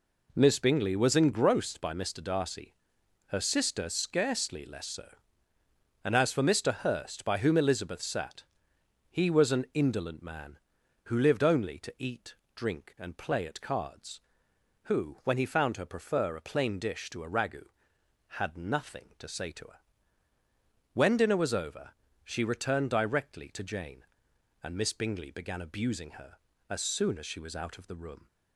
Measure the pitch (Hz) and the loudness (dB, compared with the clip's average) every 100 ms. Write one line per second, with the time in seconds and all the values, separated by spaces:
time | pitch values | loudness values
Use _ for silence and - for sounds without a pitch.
0 | _ _ _ - 139 - 127 135 98 98 | _ _ _ 6 6 6 2 2 2 4
1 | 123 156 156 110 151 247 - - 82 85 | 4 6 4 6 4 4 -2 -8 -6 -4
2 | 92 - 87 95 87 - - _ _ _ | -6 -6 -4 -2 -4 -8 -14 _ _ _
3 | _ _ _ 98 - - 254 - 85 - | _ _ _ -2 0 0 0 -2 -4 -4
4 | - 170 247 247 - 78 71 71 - - | -2 -2 0 -2 -4 -6 -10 -12 -10 -12
5 | - - _ _ _ _ _ _ _ _ | -14 -20 _ _ _ _ _ _ _ _
6 | 107 117 131 - 135 208 - 113 165 90 | 2 4 4 2 2 4 0 0 0 0
7 | 65 - - 101 135 160 139 127 90 92 | -4 -6 -2 2 4 4 4 2 -2 -8
8 | - 98 69 - _ _ _ _ _ _ | -6 -6 -6 -12 _ _ _ _ _ _
9 | _ - 180 156 135 127 131 151 139 107 | _ 0 4 6 6 4 0 2 4 2
10 | 85 82 85 80 71 76 _ _ _ _ | -2 -8 -10 -12 -12 -18 _ _ _ _
11 | - 117 143 123 151 156 95 71 - - | -2 4 4 6 4 4 0 -6 -14 -8
12 | 131 120 - - _ - 117 78 - - | -8 -8 -16 -20 _ -4 -2 -2 -10 -12
13 | 90 - - 135 82 - - 131 71 - | -12 -10 -2 -2 -2 -8 -4 -2 -2 -10
14 | - - _ _ _ _ _ _ - 185 | -16 -16 _ _ _ _ _ _ -2 -2
15 | 73 - - 123 131 160 135 98 85 87 | 0 -4 0 0 2 2 0 -2 -8 -10
16 | - 147 95 80 - 147 127 98 110 85 | -2 0 0 -2 -4 -2 0 -2 -4 -6
17 | - 87 80 107 104 71 - _ _ _ | -10 -10 -2 0 0 -6 -20 _ _ _
18 | _ _ _ - 95 80 90 147 - - | _ _ _ -6 -6 -4 -4 -4 -4 -16
19 | - _ - - 90 - - - _ _ | -18 _ -12 -8 -8 -10 -18 -20 _ _
20 | _ _ _ _ _ _ _ _ _ - | _ _ _ _ _ _ _ _ _ 4
21 | 190 233 220 196 156 110 78 - 71 _ | 4 6 4 4 2 0 -2 -10 -18 _
22 | _ _ - - 113 120 - 135 135 113 | _ _ -8 -2 0 0 0 0 2 2
23 | 110 143 - - 73 - 98 104 78 65 | 2 0 -2 -16 -14 -12 -6 -6 -8 -12
24 | _ _ _ _ _ _ 76 87 110 - | _ _ _ _ _ _ -8 -2 -4 -2
25 | 110 98 71 - 90 90 82 98 120 107 | -4 -4 -8 -10 -8 -8 -8 -4 -4 -4
26 | 76 - 69 - _ _ _ 98 - - | -8 -14 -18 -20 _ _ _ -6 -4 -2
27 | 202 90 78 - 80 80 82 - 92 87 | -2 -2 -8 -10 -8 -8 -8 -10 -14 -12
28 | 82 71 - _ _ | -12 -14 -20 _ _